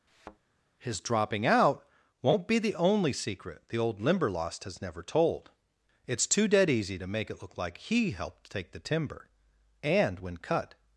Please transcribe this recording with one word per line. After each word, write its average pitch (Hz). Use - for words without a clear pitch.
His 117
dropping 110
out 180
won't 175
be 226
the 214
only 175
secret -
the 113
old 113
Limberlost 107
has -
never 85
told. 147
It's 127
too 214
dead 190
easy 98
to 92
make 101
it 98
look -
like 87
he 226
helped 80
take 95
the 90
timber -
and 147
when 90
cut. -